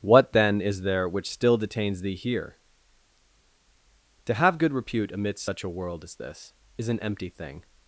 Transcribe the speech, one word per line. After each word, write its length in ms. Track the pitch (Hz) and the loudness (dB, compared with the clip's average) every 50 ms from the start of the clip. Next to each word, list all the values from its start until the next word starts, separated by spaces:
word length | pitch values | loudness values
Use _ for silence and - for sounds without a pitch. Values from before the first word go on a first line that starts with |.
What 320 | - 101 113 131 131 - - | 6 10 8 8 8 8 4
then 280 | 110 107 104 104 104 | 4 4 4 2 2
is 200 | 92 104 104 92 | 0 -2 -2 -2
there 260 | 92 98 95 95 92 | -2 0 0 0 0
which 220 | 90 87 98 90 - | 0 -2 -4 -6 -6
still 280 | - - 120 120 120 | -6 0 4 4 4
detains 440 | 110 110 101 - 113 104 101 98 90 | 4 0 -4 -4 -4 -2 -2 -4 -4
thee 140 | 92 98 95 | -4 -6 -6
here? 420 | 92 - 120 120 95 76 - - _ _ _ _ _ _ _ _ _ _ _ _ _ _ _ _ _ _ _ _ _ _ _ _ _ _ _ _ _ _ _ _ _ _ | -4 -6 -4 -4 -4 -6 -8 -16 _ _ _ _ _ _ _ _ _ _ _ _ _ _ _ _ _ _ _ _ _ _ _ _ _ _ _ _ _ _ _ _ _ _
To 80 | - 113 | -2 0
have 240 | 107 160 185 175 | 4 4 4 4
good 160 | 156 165 156 139 | 4 0 0 0
repute 380 | 131 117 - - 113 104 95 | -2 -4 -2 -2 -2 -2 -2
amidst 340 | - 98 101 104 98 - | -4 -4 -4 -4 -4 -4
such 220 | - - 95 - - | -6 -6 -6 -6 -6
a 40 | 95 | -8
world 360 | 85 92 90 87 85 82 82 | -6 -6 -6 -6 -6 -8 -12
as 100 | 92 - | -14 -14
this 380 | _ - - - - - - _ _ _ _ _ | _ -12 -14 -12 -16 -20 -20 _ _ _ _ _
is 120 | - 110 113 | -6 -4 -4
an 120 | 117 107 | -4 -4
empty 280 | - 107 104 - 95 87 | -4 -6 -6 -6 -8 -12
thing. 360 | _ - 82 71 71 85 - _ _ _ _ | _ -12 -14 -14 -14 -16 -18 _ _ _ _